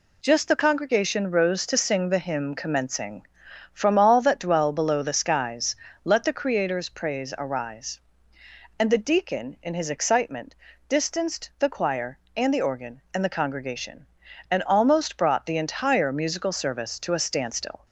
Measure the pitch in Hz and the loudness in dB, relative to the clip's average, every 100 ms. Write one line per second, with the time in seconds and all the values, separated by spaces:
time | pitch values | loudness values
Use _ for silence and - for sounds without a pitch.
0 | _ _ - 302 - 311 302 294 285 214 | _ _ 2 2 4 2 2 0 0 0
1 | 196 208 196 175 170 185 - 262 - 196 | 0 -2 0 2 2 0 -2 -2 0 0
2 | 180 185 175 151 143 147 165 143 131 - | 2 0 0 -4 -4 -6 -2 -2 -2 -6
3 | 104 104 _ _ - - - - 208 202 | -8 -12 _ _ -20 -20 -20 0 2 6
4 | 208 240 254 214 180 165 147 147 156 147 | 8 6 4 0 2 2 2 2 0 0
5 | 139 139 - 151 120 117 - - - - | 0 -2 0 0 -2 -4 -8 -8 -18 -10
6 | - 220 302 269 269 220 190 180 165 - | 2 2 2 -2 -2 0 0 -4 -6 -6
7 | 160 139 131 - 139 135 117 110 - - | -4 -4 -6 -8 -4 -4 -6 -10 -14 -14
8 | _ _ _ _ - - - - 226 226 | _ _ _ _ -20 -20 -20 -2 2 2
9 | 220 339 - 131 123 - 175 175 156 143 | 2 0 0 -8 -8 -10 -8 -6 -4 -4
10 | - 233 - 123 - _ - - _ 294 | 2 2 0 -8 -10 _ -20 -20 _ 0
11 | - 330 330 - - _ 285 - 160 131 | 0 -2 -4 -4 -14 _ -2 0 0 0
12 | 120 135 _ - 262 269 143 127 123 120 | -6 -10 _ -2 0 2 0 -2 -10 -14
13 | _ 190 190 170 143 139 131 120 - - | _ -4 -2 0 -2 -2 -8 -8 -10 -14
14 | - _ - - - 190 - 202 247 311 | -20 _ -20 -20 -2 -2 4 4 6 4
15 | 294 - 165 135 - 160 156 - 269 247 | 2 0 2 2 0 -4 -4 -2 2 2
16 | 143 139 160 175 196 180 143 120 113 - | 2 0 -4 -2 -4 -2 -4 -4 -8 -8
17 | - 170 - 151 120 - - - _ | -4 -2 -2 -2 -4 -6 -10 -14 _